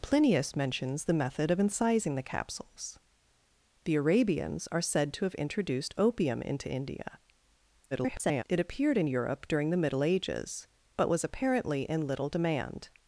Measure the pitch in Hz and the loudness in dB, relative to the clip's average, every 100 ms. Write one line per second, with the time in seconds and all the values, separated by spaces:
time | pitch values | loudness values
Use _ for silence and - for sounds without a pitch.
0 | - 285 302 156 139 - 139 - 131 143 | 2 4 6 4 2 -2 -2 -2 -4 -2
1 | - 165 131 - 156 180 202 - 233 226 | 0 0 0 0 0 2 2 2 2 2
2 | 170 135 - - - - - - - - | 0 -4 -4 -6 -6 -10 -14 -14 -14 -14
3 | _ _ _ _ _ _ _ _ - 151 | _ _ _ _ _ _ _ _ 0 4
4 | 147 208 214 160 78 - - 165 170 156 | 6 4 4 0 -2 -6 -2 -2 0 2
5 | 147 - 190 - 147 - 175 127 - - | 0 -2 -4 -2 -2 -2 -2 -2 -4 2
6 | 214 240 156 117 - 139 - 131 135 - | 2 2 0 0 -2 -4 -4 -4 -6 -8
7 | - - _ _ _ _ _ _ _ 131 | -12 -16 _ _ _ _ _ _ _ -2
8 | 127 - 180 143 - 175 175 - 294 240 | -2 0 0 0 0 -2 -2 0 2 2
9 | 156 127 120 139 - 151 151 180 151 135 | 2 0 -2 -4 -2 0 2 2 2 2
10 | 147 185 - 58 - - - _ _ - | 2 0 0 -6 -6 -12 -16 _ _ -2
11 | 170 170 156 - 262 254 - 139 131 160 | 0 2 -2 -2 0 0 0 -4 -2 -2
12 | 143 135 143 170 170 147 62 - - _ | -2 -2 -2 0 0 0 -4 -10 -14 _